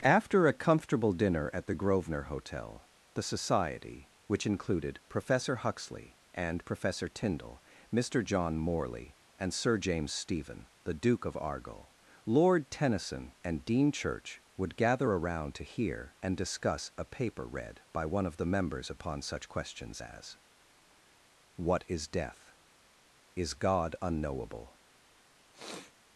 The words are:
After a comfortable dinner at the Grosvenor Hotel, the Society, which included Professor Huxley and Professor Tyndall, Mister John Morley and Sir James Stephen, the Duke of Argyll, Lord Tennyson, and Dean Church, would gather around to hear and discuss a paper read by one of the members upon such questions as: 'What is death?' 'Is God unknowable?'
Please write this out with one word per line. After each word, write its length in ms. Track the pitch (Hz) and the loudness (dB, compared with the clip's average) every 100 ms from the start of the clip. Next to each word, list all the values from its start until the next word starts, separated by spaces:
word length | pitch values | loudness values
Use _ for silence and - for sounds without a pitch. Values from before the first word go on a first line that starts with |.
After 440 | 131 180 - 196 160 | 8 6 6 6 6
a 60 | |
comfortable 580 | - - 160 - 131 110 | 6 4 4 4 4 4
dinner 400 | 85 101 82 73 | 4 4 4 2
at 140 | 90 - | -2 -2
the 80 | |
Grosvenor 480 | 82 98 95 82 76 | 0 4 4 2 -4
Hotel, 680 | 69 67 - 71 55 55 - _ _ - | -2 -8 -6 -10 -10 -14 -20 _ _ -6
the 60 | |
Society, 880 | - 110 - 113 82 58 57 58 - _ - | -4 -6 2 2 2 -4 -10 -14 -18 _ -2
which 180 | 101 - | 0 2
included 560 | 98 - 87 71 67 _ | 0 0 0 0 -8 _
Professor 460 | 107 - 127 - 123 | -6 0 0 0 -2
Huxley 640 | 120 - - 107 - - _ | -2 -4 -10 -12 -14 -20 _
and 300 | - 85 85 | -4 -2 -2
Professor 460 | - 104 98 - 87 | -4 -2 -2 -2 -6
Tyndall, 520 | - 110 82 57 62 - - - | -2 -2 -2 -6 -18 -20 -20 -2
Mister 300 | 113 123 131 | 0 2 0
John 340 | 95 95 85 80 | 2 2 2 0
Morley 600 | 80 85 65 58 64 - - - | 2 0 -2 -6 -12 -20 -20 -6
and 160 | 95 | -4
Sir 240 | - 123 110 | 0 2 2
James 360 | 92 82 71 | 2 0 -2
Stephen, 540 | - - 85 69 50 57 _ - | -6 -4 -4 -4 -14 -18 _ -8
the 80 | |
Duke 320 | 80 120 120 87 | 0 2 2 -2
of 100 | - | -4
Argyll, 600 | 76 67 57 52 - _ - - - | -6 -6 -8 -14 -16 _ -20 -10 2
Lord 460 | 123 180 180 135 | 6 6 4 0
Tennyson, 600 | - 143 101 - 67 64 - | 0 2 2 -2 -8 -10 -8
and 220 | 87 78 73 | -4 -4 2
Dean 260 | 117 147 | 4 4
Church, 480 | - 85 57 - - _ - | 2 -4 -4 -10 -16 _ -4
would 220 | 92 - | -4 2
gather 320 | 113 131 131 | 2 4 2
around 480 | 92 85 82 73 - | 2 2 -2 -4 -8
to 80 | |
hear 500 | - - 101 57 65 _ | -10 -2 -2 -2 -10 _
and 160 | 95 92 | -2 -2
discuss 540 | 92 - 110 78 - - | -2 -2 -2 -2 -6 -10
a 80 | |
paper 440 | 82 - 117 - 60 | -10 -4 -4 -4 -8
read 340 | 65 55 - - | -8 -10 -14 -8
by 140 | 82 80 | -4 0
one 220 | 98 92 | 2 0
of 80 | 78 | 0
the 100 | 87 | 0
members 460 | 98 87 65 - | 2 0 -4 -8
upon 280 | 71 87 73 | -8 -6 -6
such 280 | - 76 - | -6 -8 -6
questions 520 | - - - 58 - | -6 -6 -10 -12 -12
as: 380 | 58 58 - - _ _ _ _ _ - _ - _ _ _ - | -14 -14 -16 -18 _ _ _ _ _ -20 _ -20 _ _ _ -4
'What 300 | 85 90 - | 2 2 0
is 180 | 87 76 | -6 -2
death?' 460 | 92 65 - - - _ _ _ _ _ _ _ | -4 -4 -10 -20 -20 _ _ _ _ _ _ _
'Is 200 | - 85 | -6 -4
God 420 | - 98 95 82 - | 0 2 2 2 -2
unknowable?' 760 | 92 80 76 67 57 55 53 - - _ _ - _ - _ - - - - _ _ | -2 0 -2 -4 -6 -10 -14 -20 -20 _ _ -20 _ -20 _ -16 -12 -12 -14 _ _